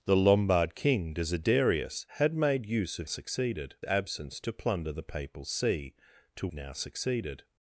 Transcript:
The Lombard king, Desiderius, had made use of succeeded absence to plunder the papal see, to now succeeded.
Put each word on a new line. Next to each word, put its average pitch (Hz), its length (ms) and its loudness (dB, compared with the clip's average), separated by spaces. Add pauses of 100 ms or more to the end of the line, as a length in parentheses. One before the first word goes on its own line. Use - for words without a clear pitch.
The 98 100 6
Lombard 95 600 6
king, 95 380 0
Desiderius, 85 920 0 (100)
had 156 180 2
made 143 320 0
use 104 320 -2
of 80 100 -6
succeeded 98 800 -4
absence 95 560 -2
to 110 120 -4
plunder 85 400 -2
the 78 100 -6
papal 73 420 -8
see, 80 500 -2 (400)
to - 160 -6
now 71 200 -10
succeeded. 95 720 -6 (200)